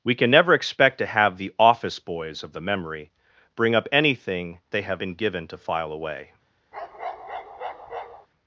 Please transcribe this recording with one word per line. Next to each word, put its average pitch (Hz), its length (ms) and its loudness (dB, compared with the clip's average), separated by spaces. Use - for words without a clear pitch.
We - 120 0
can 120 160 2
never 170 220 8
expect - 440 2
to 104 80 -4
have 101 320 2
the 95 220 -8
office 110 400 4
boys 80 440 -10
of 78 100 -18
the 80 80 -12
memory 82 500 -6
bring 113 200 2
up 110 160 2
anything 98 680 -2
they 101 120 -4
have 95 200 -6
been 92 160 -8
given 90 320 -6
to 90 100 -14
file 80 360 -6
away. 76 400 -10